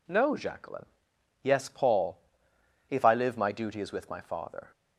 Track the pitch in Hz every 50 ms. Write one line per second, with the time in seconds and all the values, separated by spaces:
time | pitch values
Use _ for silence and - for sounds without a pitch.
0 | _ - 170 208 262 302 254 - - 90 - - - - 50 - - _ _ _
1 | _ _ _ _ _ _ _ _ _ 131 139 131 131 - _ - 143 123 110 98
2 | 87 87 - _ _ _ _ _ _ _ _ _ _ _ _ _ _ _ 139 131
3 | 127 113 113 120 123 127 117 117 101 101 101 110 113 107 104 107 101 87 107 92
4 | - - 87 87 - - 90 82 - - - - 50 - _ _ _ _ _